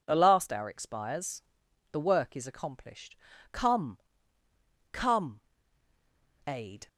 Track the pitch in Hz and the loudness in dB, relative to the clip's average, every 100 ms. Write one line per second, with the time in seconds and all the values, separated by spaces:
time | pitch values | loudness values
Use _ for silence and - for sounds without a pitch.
0 | - 156 180 190 - 104 104 - - 110 | 2 6 8 6 2 -6 -8 -12 -10 -8
1 | 107 156 190 - _ _ _ _ _ 151 | -6 -6 -8 -12 _ _ _ _ _ -2
2 | 160 185 123 139 127 - 156 131 - - | 2 2 0 -8 -12 -10 -10 -10 -18 -18
3 | - - - - - - 247 240 139 98 | -20 -20 -20 -20 -16 0 2 2 -2 -8
4 | _ _ _ _ _ _ _ _ _ - | _ _ _ _ _ _ _ _ _ -2
5 | 247 226 156 107 _ _ _ _ _ _ | 2 2 0 -10 _ _ _ _ _ _
6 | _ _ _ _ - 131 104 104 - | _ _ _ _ -10 -10 -12 -16 -20